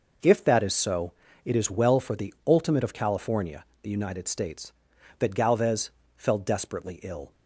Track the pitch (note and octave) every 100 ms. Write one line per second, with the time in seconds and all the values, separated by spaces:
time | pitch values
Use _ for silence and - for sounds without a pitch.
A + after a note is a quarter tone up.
0 | _ _ D#3 G3+ - A#2 G2+ - G#2+ F2+
1 | F2 _ _ _ - A#2 G#2 F#2+ A#2+ C3
2 | - G#2 - _ - E3 D#3+ D3 A2+ -
3 | G#2+ G2 - A2 F2 D2 - _ G#2 G2+
4 | G2+ F#2 F2+ - F2+ D2+ - _ _ _
5 | - _ A#2 G2 A2+ A#2 A#2 A2 - _
6 | _ _ - G#2+ G2 G#2 - F2+ F2+ E2+
7 | F#2+ D#2+ C#2 _